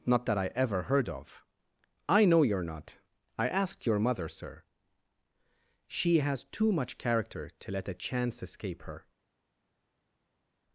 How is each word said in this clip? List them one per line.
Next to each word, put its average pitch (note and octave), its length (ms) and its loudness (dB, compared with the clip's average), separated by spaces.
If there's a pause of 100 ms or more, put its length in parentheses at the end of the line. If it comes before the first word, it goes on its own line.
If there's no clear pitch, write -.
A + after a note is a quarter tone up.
'Not B2 200 2
that G#2+ 120 2
I F#2+ 180 0
ever A#2 280 0
heard C3 260 0
of.' C#2 340 -10 (640)
'I G#3 160 6
know E3+ 160 6
you're G#2 220 2
not. D#2+ 320 -8 (420)
I A2+ 100 0
asked - 400 -2
your G#2 140 2
mother, G#2+ 280 0
sir. D2+ 360 -10 (1200)
She E3+ 320 2
has C#3 260 0
too A3 260 0
much D3+ 260 -2
character G#2 520 -2 (100)
to - 120 -8
let F#2+ 180 -4
a F2+ 40 -4
chance B2 480 -4
escape F#2 420 -6
her. D2+ 220 -12 (1700)